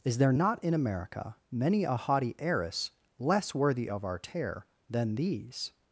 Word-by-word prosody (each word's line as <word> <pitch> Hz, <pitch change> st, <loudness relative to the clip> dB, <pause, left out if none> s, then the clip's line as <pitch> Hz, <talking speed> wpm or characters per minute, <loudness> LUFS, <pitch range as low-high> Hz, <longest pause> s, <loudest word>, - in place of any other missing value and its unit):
Is 125 Hz, -4 st, +1 dB
there 135 Hz, 0 st, +7 dB
not 195 Hz, -, +3 dB
in 165 Hz, -, +2 dB
America 110 Hz, -, -2 dB, 0.2 s
many 165 Hz, -, +3 dB
a 130 Hz, -7 st, +1 dB
haughty 130 Hz, 0 st, +1 dB
heiress, 150 Hz, -, -1 dB, 0.3 s
less 185 Hz, +10 st, +2 dB
worthy 135 Hz, -5 st, +2 dB
of 100 Hz, 0 st, -5 dB
our 90 Hz, -1 st, -3 dB
tear, -, -, -6 dB, 0.2 s
than 115 Hz, -2 st, 0 dB
these? 150 Hz, -6 st, -3 dB
130 Hz, 160 wpm, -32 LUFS, 115-160 Hz, 0.3 s, there